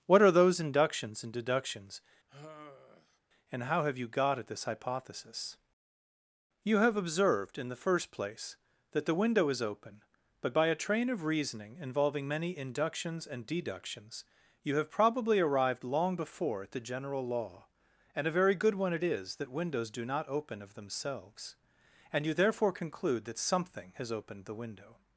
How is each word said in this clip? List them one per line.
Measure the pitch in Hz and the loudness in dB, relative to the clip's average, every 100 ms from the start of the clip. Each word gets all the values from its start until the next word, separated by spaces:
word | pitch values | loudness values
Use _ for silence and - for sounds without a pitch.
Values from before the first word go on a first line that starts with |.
What | - 190 | 8 10
are | 202 | 10
those | 170 180 170 | 10 6 4
inductions | 160 139 156 - 110 107 | 2 4 4 2 -8 -8
and | 117 | -6
deductions, | 117 120 131 - 110 101 - _ _ _ 139 156 156 147 131 131 104 _ _ _ _ _ | -6 0 -2 -2 -10 -12 -18 _ _ _ -20 -18 -16 -18 -20 -20 -20 _ _ _ _ _
and | 131 | -8
how | 123 170 | -2 0
have | 151 127 | 0 -2
you | 120 | -4
got | 135 139 127 | 2 2 0
at | 107 | -4
this | 107 - | -8 -6
hypothesis? | 110 - 127 - - 110 - - - _ _ _ _ _ _ _ _ _ _ | -6 -6 -6 -8 -16 -14 -12 -12 -16 _ _ _ _ _ _ _ _ _ _
You | 202 214 | 2 4
have | 233 208 | 4 2
observed | 175 156 196 107 98 - | -2 4 4 4 0 -8
in | 123 | -8
the | 123 | -4
first | 190 180 - | 0 0 0
place, | - 101 113 - - _ _ _ | -6 -6 -6 -14 -14 _ _ _
that | 151 147 | -2 0
the | |
window | 165 226 214 151 | 0 2 4 2
is | 123 | 0
open; | 113 101 110 104 _ _ _ _ | -4 -6 -14 -20 _ _ _ _
but | 131 | -2
by | 156 160 | 2 2
a | 160 | 0
train | - 214 247 | 0 0 0
of | 233 | -2
reasoning | 156 156 135 110 104 151 | -2 -2 -2 -8 -14 -10
involving | 135 131 147 147 139 | -4 2 2 0 -4
many | 151 170 170 | -4 -4 -6
inductions | 135 123 160 - 170 165 - | -6 -2 -2 -2 -6 -8 -8
and | 123 113 | -10 -6
deductions, | 165 135 92 - - 107 - - _ _ _ | -6 -4 -8 -10 -14 -14 -18 -18 _ _ _
you | 147 143 | -2 -2
have | 151 | -2
probably | - 226 247 226 208 | 4 4 4 2 2
arrived | 160 139 131 123 | 4 4 2 0
long | 123 143 185 175 | -2 0 0 -2
before | 156 - 160 101 | -8 -4 -2 -2
at | 98 | -6
the | 131 | -8
general | 113 127 139 139 123 | -6 -8 -4 -4 -2
law | 120 104 92 - _ _ _ _ - | -2 -4 -12 -20 _ _ _ _ -4
and | 151 | 0
a | |
very | 165 190 185 | 4 4 4
good | 214 | 2
one | 196 190 | 2 -2
it | 165 | 0
is | 175 110 95 - | 0 -2 -4 -10
that | 131 | -6
windows | 135 175 131 110 | -4 -2 -2 -4
do | 120 | -6
not | 117 143 156 | -4 -4 -2
open | 147 147 104 | -6 -4 -12
of | 101 | -10
themselves; | 110 101 - 143 127 95 - - - _ _ _ _ - | -16 -12 -8 -6 -8 -12 -18 -18 -18 _ _ _ _ -4
and | 147 151 | -2 0
you | |
therefore | 156 202 208 208 | 4 2 4 0
conclude | 180 165 - 175 117 | 0 -8 -4 0 0
that | 107 113 | -2 -6
something | - 185 175 - 92 - | 0 0 -2 -10 -14 -10
has | 120 | -6
opened | 113 - 101 | -6 -6 -14
the | 95 107 | -10 -10
window. | 117 95 104 113 _ | -10 -12 -20 -20 _